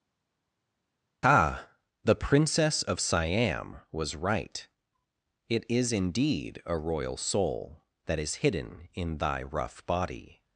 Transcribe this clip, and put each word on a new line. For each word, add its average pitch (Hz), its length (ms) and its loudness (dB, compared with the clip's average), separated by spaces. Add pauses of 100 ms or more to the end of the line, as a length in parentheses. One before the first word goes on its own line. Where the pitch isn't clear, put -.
(1300)
Ah! 95 420 6 (360)
the 110 100 6
Princess 151 680 2
of 92 180 -2
Siam 82 760 0 (140)
was 78 240 -4
right. 85 540 -4 (800)
It 113 220 0
is 120 200 2
indeed 92 760 0
a 85 100 -2
Royal 76 400 -2
Soul 69 640 -2 (240)
that 80 140 -2
is 78 260 -4
hidden 85 540 -2
in 82 240 -4
thy 71 240 -2
rough 69 420 -6
body!" 87 560 -4 (140)